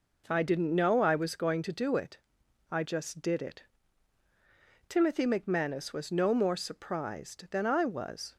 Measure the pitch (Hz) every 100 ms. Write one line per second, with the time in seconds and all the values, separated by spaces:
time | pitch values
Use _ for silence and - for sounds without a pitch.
0 | _ _ - 170 165 175 165 170 175 233
1 | 185 156 165 - 165 165 165 165 262 208
2 | 90 - _ _ _ _ _ 165 160 165
3 | - 160 170 170 135 - - _ _ _
4 | _ _ _ _ _ _ _ _ _ 349
5 | 330 294 254 214 196 180 147 139 - 151
6 | 151 175 185 240 190 180 - - - 170
7 | 127 92 - - 180 190 214 294 311 151
8 | - 58 -